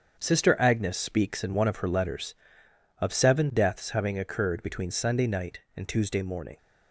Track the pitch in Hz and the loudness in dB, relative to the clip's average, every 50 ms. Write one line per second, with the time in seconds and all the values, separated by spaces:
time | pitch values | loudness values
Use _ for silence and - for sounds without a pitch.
0 | _ _ _ _ - - 165 - - 190 - - 127 123 120 117 101 87 92 - | _ _ _ _ 0 0 0 4 4 4 4 6 6 4 4 4 0 -4 -4 -4
1 | - - - 107 101 - - - - 98 95 98 110 110 95 - - 92 87 92 | -8 0 2 0 0 2 -2 -6 -6 -2 0 2 2 2 0 0 -2 0 2 0
2 | 92 87 67 - - - - _ _ _ _ - _ _ _ _ _ _ _ _ | 0 0 -4 -8 -10 -12 -14 _ _ _ _ -20 _ _ _ _ _ _ _ _
3 | 95 98 - - - 131 131 156 156 143 117 110 104 92 - - - - - 110 | -4 -2 0 4 4 4 4 4 0 0 2 2 2 2 0 -4 -12 -4 -2 -2
4 | 101 101 101 98 95 - - - 104 92 85 85 - - - - 92 87 87 - | 0 0 -2 -4 -6 -6 -4 -2 -2 -2 -2 -2 -6 -8 -6 -4 -6 -4 -4 -2
5 | - 117 123 123 127 117 101 92 90 87 - - _ _ _ - 95 - - 113 | -2 0 0 0 0 0 0 -4 -4 -6 -12 -16 _ _ _ -10 -10 -2 0 0
6 | 107 - - 98 95 92 92 87 76 55 - _ _ _ _ _ _ _ | 0 2 0 -4 -2 -2 -6 -6 -8 -10 -14 _ _ _ _ _ _ _